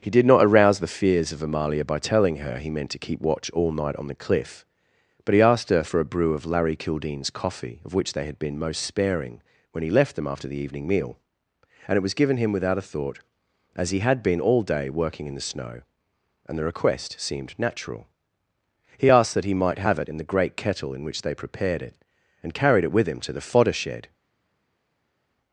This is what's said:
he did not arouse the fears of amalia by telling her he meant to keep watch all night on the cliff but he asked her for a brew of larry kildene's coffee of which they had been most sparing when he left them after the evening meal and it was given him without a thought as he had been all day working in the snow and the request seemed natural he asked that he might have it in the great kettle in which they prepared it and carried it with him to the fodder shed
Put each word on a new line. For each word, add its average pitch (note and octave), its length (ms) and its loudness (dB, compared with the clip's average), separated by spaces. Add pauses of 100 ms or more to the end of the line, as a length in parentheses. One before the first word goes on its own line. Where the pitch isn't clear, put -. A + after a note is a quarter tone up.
he - 80 -6
did B2 160 6
not B2+ 180 8
arouse G#2 360 8
the E2 80 -4
fears F2 440 0
of D#2 120 -8
amalia D2+ 420 -2
by D2+ 140 -2
telling F#2+ 380 2
her C#2 200 -8
he D2+ 140 -6
meant D2+ 180 -4
to - 80 -8
keep - 240 -6
watch - 300 -2
all E2+ 200 2
night D2+ 260 -2
on C#2+ 100 -8
the C#2+ 80 -8
cliff - 500 -2 (600)
but G2+ 100 2
he G#2 80 8
asked A#2 260 4
her E2+ 140 4
for E2+ 160 -2
a D#2 60 0
brew E2 280 0
of D2+ 140 -6
larry E2 280 0
kildene's D2 540 -6
coffee - 560 -8
of - 80 -10
which - 200 -2
they D2 120 -4
had D2 140 -10
been D2 180 -4
most D#2+ 240 -6
sparing E2+ 600 -4 (300)
when E2 100 -6
he D#2+ 80 -4
left C3 240 2
them D2+ 100 -6
after C#2 220 -8
the C#2 100 -8
evening C#2+ 300 -8
meal E2 320 -2 (680)
and G2 80 2
it F#2+ 60 2
was G2 120 -4
given C#3 220 2
him A2+ 160 0
without F#2 260 0
a F#2+ 80 -8
thought C#2 320 -6 (560)
as F2+ 160 -4
he F#2+ 80 0
had A#2+ 240 0
been F2+ 180 2
all A#2 220 2
day D2 260 -2
working D#2 380 -4
in C#2 80 -8
the C2+ 60 -10
snow A#1+ 400 -10 (640)
and D#2+ 100 -6
the D#2 80 -2
request - 560 -4
seemed C#2 380 -8
natural B1 480 -6 (880)
he C3+ 140 4
asked B2 240 6
that F2+ 120 0
he G2 100 0
might F#2 240 0
have G2 180 2
it D2+ 120 -6
in D#2 80 -10
the D#2 160 -8
great F#2 220 0
kettle D#2+ 380 -4
in C2 100 -10
which D2+ 200 -8
they D2+ 100 -4
prepared E2+ 480 -4
it B1 140 -14 (480)
and E2 100 -8
carried B2 300 4
it D2+ 80 -2
with G2 160 2
him C2 140 -6
to - 100 -10
the C2+ 100 -8
fodder A2+ 320 4
shed A#1+ 340 -8 (1400)